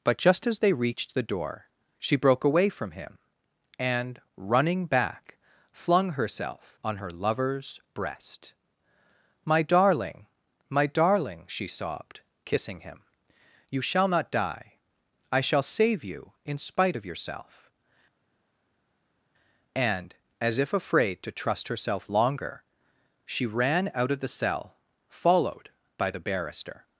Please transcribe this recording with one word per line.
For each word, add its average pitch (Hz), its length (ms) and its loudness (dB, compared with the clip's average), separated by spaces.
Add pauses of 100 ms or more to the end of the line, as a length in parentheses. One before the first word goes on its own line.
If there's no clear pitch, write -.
But 120 140 2
just - 300 4
as 226 120 -2
they 202 140 4
reached 120 400 -2
the 127 100 0
door 87 420 -6 (380)
she - 120 2
broke 131 280 4
away 160 240 4
from 110 240 -6
him, 87 280 -12 (580)
and, 123 420 -4 (160)
running 151 520 2
back, - 480 -2 (360)
flung 180 420 0
herself 101 720 -6
on 107 140 -4
her 98 140 -10
lover's 120 680 -4 (140)
breast. - 640 -8 (880)
"My 156 160 4
darling! 170 640 2 (420)
My 143 200 2
darling!" 156 580 2
she - 220 -8
sobbed, - 540 -10 (220)
kissing 90 360 -4
him, 80 240 -16 (680)
"you 135 140 -4
shall 190 240 2
not 175 240 0
die. - 460 -4 (540)
I 131 100 2
shall 139 220 2
save 220 400 0
you 90 300 -12 (100)
in 147 140 -6
spite 180 400 -2
of 104 80 -8
yourself;" - 680 -12 (2000)
and, 101 400 -2 (260)
as 117 200 2
if 139 120 0
afraid 135 520 2
to 107 80 -8
trust - 340 -4
herself - 420 -4
longer, 113 540 0 (640)
she - 220 -4
ran 135 460 0
out 127 200 0
of 139 80 -2
the 127 80 -4
cell, - 480 -2 (320)
followed 170 640 0 (280)
by 95 140 0
the 92 80 -8
barrister. 87 680 -6 (140)